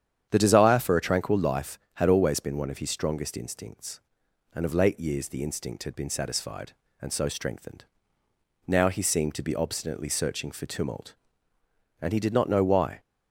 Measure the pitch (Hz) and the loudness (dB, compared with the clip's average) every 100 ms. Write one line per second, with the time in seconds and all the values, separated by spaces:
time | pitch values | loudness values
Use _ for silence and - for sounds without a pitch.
0 | _ _ _ 107 104 104 110 120 - 85 | _ _ _ 2 8 8 8 6 4 0
1 | - 92 - 104 80 65 - - _ - | 2 -2 2 0 2 -2 -6 -16 _ 0
2 | 87 95 85 71 73 71 69 69 73 - | 4 6 4 0 -4 -4 -6 -6 -8 -4
3 | 78 78 73 - 62 - 107 - - - | -4 -4 -6 -8 -10 -12 -14 -14 -16 -16
4 | _ _ _ _ _ - 82 82 95 - | _ _ _ _ _ -4 -2 4 4 2
5 | 80 71 - 64 73 - 65 - 73 65 | -4 -4 -4 -6 -6 -6 -10 -10 -10 -8
6 | 69 - 65 - - 50 52 _ _ _ | -6 -6 -4 -6 -8 -12 -14 _ _ _
7 | 71 - 73 - 69 52 - - _ _ | -8 -4 -4 -2 -8 -8 -16 -18 _ _
8 | _ _ _ _ _ _ - 90 92 92 | _ _ _ _ _ _ 0 4 4 0
9 | 92 85 78 - 73 - 80 - 80 - | -2 0 -2 -4 -6 -4 -4 -4 -8 -8
10 | 73 - 78 - 73 - 87 - 71 53 | -6 -2 -2 -4 -10 -10 -10 -4 -4 -6
11 | - _ _ _ _ _ _ _ _ _ | -14 _ _ _ _ _ _ _ _ _
12 | 85 107 107 120 - 101 95 95 76 - | -2 0 2 2 2 2 4 4 2 -6
13 | _ _ _ | _ _ _